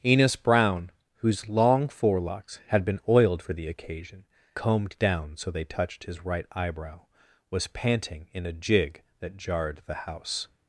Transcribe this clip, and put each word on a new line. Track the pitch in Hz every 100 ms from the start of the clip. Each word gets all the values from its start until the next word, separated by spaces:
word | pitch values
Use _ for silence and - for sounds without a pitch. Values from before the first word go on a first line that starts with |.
Enos | 123 131 131
Brown, | - - 117 107 90 87 _ _ _
whose | 113 101 107
long | 107 117 131 143
forelocks | - 110 95 87 95 - - -
had | 107
been | 95 98 -
oiled | 120 110 87
for | -
the | 85 78
occasion | 73 - 82 87 95 _ _ _
combed | - 117 110 101 -
down | 101 87 76
so | 78 -
they | 82
touched | 80 - 90 -
his | - 82
right | 90 87 -
eyebrow, | 92 87 80 80 82 _ _ _ _ _
was | 92 -
panting | - 120 117 - 78 80
in | 95
a | 87
jig | 82 82 107 73 - _ _
that | 90 98
jarred | - 85 78 78
the | -
house. | 87 - 80 - - - _